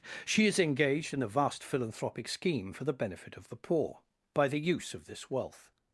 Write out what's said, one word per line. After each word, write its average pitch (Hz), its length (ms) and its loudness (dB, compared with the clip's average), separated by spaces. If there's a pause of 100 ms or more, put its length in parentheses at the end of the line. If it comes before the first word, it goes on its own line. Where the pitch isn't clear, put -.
(240)
She 214 200 6
is 196 140 4
engaged 147 560 2
in 135 80 0
a 117 60 0
vast 131 360 0
philanthropic 123 640 -4
scheme 110 460 -2
for - 100 -10
the 143 100 -2
benefit 101 440 -6
of 95 120 -18
the 120 60 -10
poor, 139 460 -2 (320)
by 143 140 4
the 147 120 0
use 156 340 0
of 87 120 -12
this - 240 -14
wealth. 120 420 -6 (220)